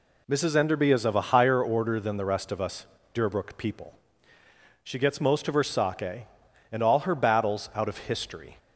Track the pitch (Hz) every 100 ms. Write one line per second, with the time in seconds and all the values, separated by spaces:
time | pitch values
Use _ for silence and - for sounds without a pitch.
0 | _ _ - 139 170 147 156 151 147 127
1 | 113 101 92 123 127 127 117 113 110 113
2 | 104 104 98 95 - 95 92 - - _
3 | _ 117 110 104 - - 110 - 69 -
4 | _ _ _ _ _ _ _ _ - 131
5 | 139 - 131 143 - 147 139 - 95 -
6 | 95 92 110 _ _ _ _ 113 113 139
7 | 185 151 120 110 110 104 - 104 107 -
8 | - 92 - 82 71 - _